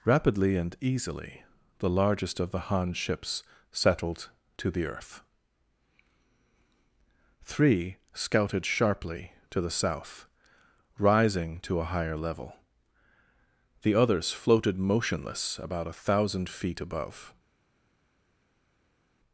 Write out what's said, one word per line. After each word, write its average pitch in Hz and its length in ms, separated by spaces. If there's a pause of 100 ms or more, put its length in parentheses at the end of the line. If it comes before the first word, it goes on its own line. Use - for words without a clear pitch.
Rapidly 101 540
and 87 240
easily 120 600 (340)
the 95 120
largest 95 500
of 90 100
the 90 220
Han 90 220
ships - 500 (280)
settled - 580 (280)
to 95 140
the 85 140
earth. - 360 (2250)
Three 98 560 (160)
scouted 101 520
sharply - 680 (160)
to 95 120
the 85 100
south, - 540 (720)
rising 101 640
to 87 180
a 82 100
higher 82 280
level. 78 380 (1300)
The 107 120
others 107 380
floated 110 460
motionless 95 840
about 85 280
a 82 60
thousand 101 540
feet - 320
above. - 540 (2000)